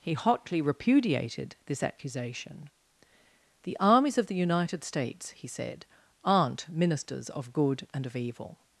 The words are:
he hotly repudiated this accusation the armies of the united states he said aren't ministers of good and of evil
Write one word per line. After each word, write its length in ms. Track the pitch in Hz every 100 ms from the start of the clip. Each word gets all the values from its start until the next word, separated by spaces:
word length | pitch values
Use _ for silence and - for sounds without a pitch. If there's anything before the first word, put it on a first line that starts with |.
he 120 | -
hotly 480 | 160 226 240 - 170
repudiated 920 | 143 - - 277 233 127 120 - - - -
this 160 | 143
accusation 840 | 135 - 139 123 120 120 - - 147 _ _ _ _ _ _ _ _ _
the 140 | - -
armies 380 | 196 240 285 247
of 80 |
the 100 | 190
united 480 | 185 175 175 170 175
states 460 | - 156 127 - -
he 180 | - 127
said 380 | - 120 - - _ _ _
aren't 440 | 180 196 139 - -
ministers 640 | 165 175 151 - 131 117
of 240 | - 123
good 340 | 151 139 131 -
and 140 | 139 131
of 80 |
evil 420 | 123 120 117 104 - _ _